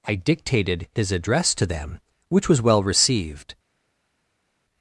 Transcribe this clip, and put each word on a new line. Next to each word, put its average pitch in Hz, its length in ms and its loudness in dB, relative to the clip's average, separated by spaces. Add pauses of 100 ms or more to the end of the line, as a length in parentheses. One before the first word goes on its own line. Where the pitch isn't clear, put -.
I 110 100 -2
dictated 95 800 -2
his 101 160 -2
address 104 440 0
to 101 120 -2
them, 80 320 -10 (300)
which 196 200 2
was 143 120 4
well 110 200 4
received. 92 720 -2 (1300)